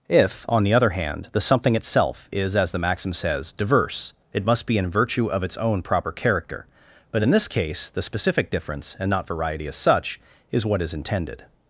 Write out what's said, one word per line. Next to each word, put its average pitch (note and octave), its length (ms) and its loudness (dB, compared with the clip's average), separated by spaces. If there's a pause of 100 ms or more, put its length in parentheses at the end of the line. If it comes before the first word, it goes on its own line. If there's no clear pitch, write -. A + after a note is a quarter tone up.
If, C#3+ 400 4
on A2+ 140 4
the G2+ 100 4
other A#2+ 160 6
hand, D#2+ 420 -4
the G#2 100 2
something B2+ 340 4
itself G2+ 580 0
is G2 240 -2
as F#2+ 160 2
the F#2 60 -4
maxim F2 340 -2
says D2+ 400 -4
diverse, - 600 0 (200)
it G2+ 120 -2
must A#2 220 0
be A2+ 120 2
in F#2 100 0
virtue A2 380 0
of F#2 160 -2
its F#2 140 -4
own G#2+ 260 -2
proper E2+ 300 -2
character: - 540 -2 (440)
but A2 120 0
in G#2+ 80 2
this G#3+ 180 4
case D#2 420 -2
the G2 120 -4
specific - 480 0
difference, D2+ 480 -6
and G2 120 -2
not F#2+ 160 -2
variety D#2+ 400 -4
as C2+ 100 -6
such, - 440 0 (300)
is A2+ 160 0
what G2+ 160 0
is E2 120 -4
intended. D2+ 500 -4 (240)